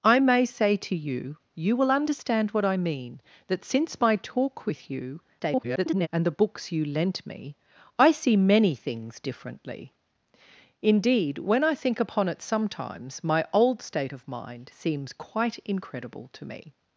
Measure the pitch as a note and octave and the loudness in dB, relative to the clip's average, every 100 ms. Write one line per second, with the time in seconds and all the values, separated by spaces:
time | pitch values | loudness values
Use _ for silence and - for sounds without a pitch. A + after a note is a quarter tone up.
0 | G#3+ C4 C4 B3 B3 - G#3 G3+ - F3 | 6 6 6 4 2 2 2 2 -2 -4
1 | D3 B2+ C3 D3+ _ - E3+ A#3+ C4 C4+ | -4 -6 -6 -12 _ -4 0 2 2 2
2 | D4 C#4+ - A3+ G#3+ A3 G3 F#3+ F3 C#3 | 0 -4 -2 0 0 0 0 0 -2 -4
3 | B2 C3 _ - _ F#3 - C4 D#4+ - | -8 -14 _ -20 _ -6 0 0 0 0
4 | A3+ G#3+ - B3+ C4+ - - D3+ - C3 | 0 0 -2 -4 -4 -4 -6 -6 -8 -8
5 | B2+ D3 _ _ D#3+ B3+ - - F#3 G3 | -8 -12 _ _ -2 -2 -2 -2 0 0
6 | E3 E3+ E3+ D3+ G#3+ - - D#3+ D3 D3 | 0 0 0 2 0 0 -6 -4 -2 0
7 | F3+ F#3 - - C#3+ - _ _ - - | -2 -4 -12 -14 -14 -16 _ _ -12 4
8 | C#4+ D#4 B3+ G#3 F#3+ G#3 G3+ C3 - A2+ | 4 6 2 4 6 6 4 0 -6 -8
9 | A2+ - C3+ A#2+ B2 A2+ - A2 - _ | -10 -10 -10 -8 -12 -12 -12 -12 -14 _
10 | _ _ _ _ _ - _ _ G#3+ G#3+ | _ _ _ _ _ -20 _ _ 4 4
11 | A3 B3 D3+ C#3+ F3 A#3+ D#4 C#4+ C4 A3+ | 4 2 0 -4 0 2 2 0 -2 -2
12 | A3 - F#3 E3 - A3 A3 - A#2+ - | -2 0 -2 -4 -4 -2 -2 -6 -10 -10
13 | B2 - E3 D#3+ - G3+ B3 A3+ - D#3 | -12 -8 0 0 2 4 4 2 -6 -6
14 | C#3 C3+ - B2 A2+ A#2+ B2+ _ E3+ D3 | -6 -8 -10 -10 -10 -14 -18 _ -4 -4
15 | C3+ - - A3 A#3 - - F#3+ - B2+ | -8 -14 -8 -4 -2 -4 -6 -6 -6 -12
16 | B2 - B2 - C#3 A2+ - _ _ | -12 -14 -16 -16 -14 -14 -18 _ _